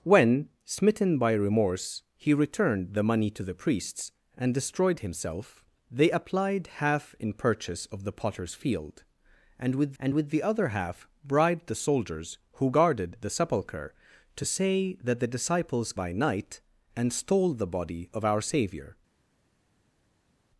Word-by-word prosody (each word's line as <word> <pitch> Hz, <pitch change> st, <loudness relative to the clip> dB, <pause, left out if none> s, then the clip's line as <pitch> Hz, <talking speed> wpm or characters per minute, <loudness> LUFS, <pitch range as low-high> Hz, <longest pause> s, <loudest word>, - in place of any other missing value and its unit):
When, 150 Hz, -, +7 dB, 0.2 s
smitten 200 Hz, -, +3 dB
by 115 Hz, -2 st, +4 dB
remorse, 100 Hz, -3 st, +1 dB, 0.2 s
he 150 Hz, -, +3 dB
returned 105 Hz, -10 st, +1 dB
the 105 Hz, -, +2 dB
money 110 Hz, -1 st, +3 dB
to 105 Hz, -, -9 dB
the 95 Hz, -1 st, -6 dB
priests, -, -, -3 dB, 0.2 s
and 125 Hz, 0 st, 0 dB
destroyed 175 Hz, +8 st, +1 dB
himself: 85 Hz, -, -7 dB, 0.3 s
they 150 Hz, +7 st, +5 dB
applied 190 Hz, +2 st, -1 dB
half 145 Hz, 0 st, 0 dB
in 110 Hz, -3 st, -3 dB
purchase 105 Hz, -7 st, -1 dB
of 105 Hz, -3 st, -10 dB
the 100 Hz, -, -4 dB
potter's -, -, -6 dB
field, 75 Hz, -1 st, -4 dB, 0.6 s
and 125 Hz, +1 st, 0 dB
with 140 Hz, 0 st, +1 dB
and 135 Hz, +1 st, 0 dB
with 150 Hz, 0 st, +1 dB
the 155 Hz, 0 st, +1 dB
other 215 Hz, -3 st, +1 dB
half 85 Hz, -3 st, -5 dB, 0.2 s
bribed 160 Hz, +4 st, +3 dB
the 110 Hz, -, -3 dB
soldiers 105 Hz, -, -2 dB, 0.2 s
who 135 Hz, -1 st, +2 dB
guarded 140 Hz, -, +3 dB
the -, -, -5 dB
sepulchre -, -, -2 dB, 0.4 s
to -, -, -5 dB
say 190 Hz, -1 st, +1 dB
that 120 Hz, 0 st, -1 dB
the 125 Hz, -, +1 dB
disciples 125 Hz, -3 st, -1 dB
by 90 Hz, -3 st, -5 dB
night -, -, -1 dB, 0.4 s
and 120 Hz, +1 st, 0 dB
stole 185 Hz, +4 st, +2 dB
the 100 Hz, -8 st, -5 dB
body 85 Hz, -1 st, -5 dB
of 110 Hz, -1 st, -4 dB
our 105 Hz, 0 st, +3 dB
Saviour. 95 Hz, -, -2 dB
125 Hz, 150 wpm, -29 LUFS, 105-160 Hz, 0.6 s, When